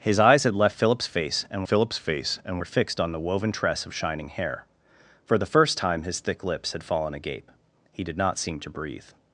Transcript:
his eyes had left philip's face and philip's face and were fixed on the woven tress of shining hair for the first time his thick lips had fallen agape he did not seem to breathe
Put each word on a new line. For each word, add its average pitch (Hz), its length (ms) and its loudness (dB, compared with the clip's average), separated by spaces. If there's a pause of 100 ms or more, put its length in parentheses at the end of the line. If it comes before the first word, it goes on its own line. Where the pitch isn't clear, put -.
his 104 180 2
eyes 127 260 8
had 110 100 2
left 101 200 4
philip's 117 300 2
face - 460 -4
and 98 140 -4
philip's 110 320 2
face - 500 -4
and 90 120 -4
were 87 80 -4
fixed - 360 -2
on 85 100 0
the 82 80 -6
woven 95 320 -2
tress 82 340 -2
of 85 80 -12
shining 78 360 -6
hair 80 360 -6 (600)
for 113 120 2
the 95 80 0
first 156 320 2
time 85 260 -2
his 87 180 -6
thick 98 240 -6
lips 85 260 -4
had - 140 -10
fallen 78 300 -2
agape 71 360 -8 (400)
he 95 140 -8
did 82 120 -6
not 95 220 0
seem 78 220 -6
to - 100 -12
breathe 73 360 -10 (260)